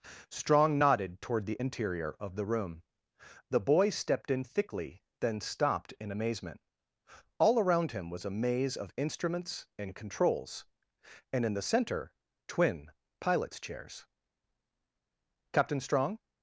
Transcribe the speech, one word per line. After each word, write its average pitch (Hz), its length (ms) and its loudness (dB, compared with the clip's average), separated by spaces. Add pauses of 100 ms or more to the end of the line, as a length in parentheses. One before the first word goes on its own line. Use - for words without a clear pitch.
(300)
Strong 151 480 4
nodded 107 440 4
toward 110 240 -2
the 107 140 -4
interior 90 600 -2
of 95 160 -6
the 101 80 -2
room. 95 380 -2 (680)
The 123 120 4
boy 156 280 4
stepped - 420 -2
in 131 140 0
thickly, 92 560 -4 (200)
then 110 200 0
stopped - 600 -2
in 104 100 -6
amazement. 107 500 -4 (800)
All 226 220 4
around 170 320 2
him 87 180 -6
was 87 140 -6
a 98 60 -2
maze 123 460 0
of 98 200 -8
instruments 170 720 -4 (100)
and 98 160 -8
controls. 104 720 -2 (680)
And 123 120 2
in 107 100 2
the 101 80 0
center, 98 500 0 (360)
twin 90 420 0 (300)
pilot's 175 400 0
chairs. - 460 -12 (1500)
"Captain 143 260 2
Strong!" 147 400 0 (240)